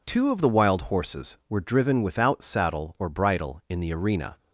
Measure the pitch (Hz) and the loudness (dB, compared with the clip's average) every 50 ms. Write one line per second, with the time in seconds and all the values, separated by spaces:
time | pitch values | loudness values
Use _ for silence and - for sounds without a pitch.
0 | _ - - 240 262 285 262 190 160 131 110 110 107 101 95 90 - - 101 92 | _ -2 0 0 2 2 2 2 2 4 6 6 4 4 4 0 -2 -2 -2 -2
1 | 85 - - 71 64 - - _ _ _ 110 101 82 - 120 135 127 139 135 123 | -2 -4 -8 -8 -10 -10 -12 _ _ _ -4 -4 -2 2 2 2 4 4 2 2
2 | 107 90 - 113 117 131 - _ - - - 107 92 82 80 76 78 80 - _ | 0 -2 0 2 2 2 0 _ -4 -2 0 0 0 0 -2 -4 -8 -8 -8 _
3 | 98 82 73 92 95 101 95 82 80 69 67 78 _ _ 90 87 85 82 82 82 | -6 -6 -2 0 2 2 2 0 -4 -6 -10 -12 _ _ -4 -4 -2 -4 -4 -2
4 | 92 104 107 85 69 - - _ _ _ | 0 0 0 -2 -4 -6 -12 _ _ _